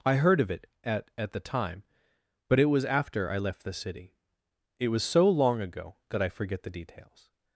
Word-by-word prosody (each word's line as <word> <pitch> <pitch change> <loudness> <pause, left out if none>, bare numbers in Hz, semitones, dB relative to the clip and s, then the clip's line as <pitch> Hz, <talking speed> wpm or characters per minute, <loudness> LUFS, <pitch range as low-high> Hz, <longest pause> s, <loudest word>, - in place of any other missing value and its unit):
"I 135 0 +5
heard 180 +6 +6
of 115 - -1
it 90 - -7 0.2
at - - -4
at - - -5
the - - -6
time, 95 +3 -5 0.6
but 130 - +5
it 140 - +8
was 140 -2 +3
after 135 -9 -1
I 100 - -2
left 100 -2 -5
the 95 - -7
city. 90 +1 -10 0.6
It 125 - 0
was 115 -2 0
so 175 +4 +6
long 130 - +3
ago 90 -4 -10
that - - -1
I - - 0
forget 95 -2 -7
the - - -9
details. 85 -2 -16
110 Hz, 205 wpm, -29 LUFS, 95-135 Hz, 0.6 s, it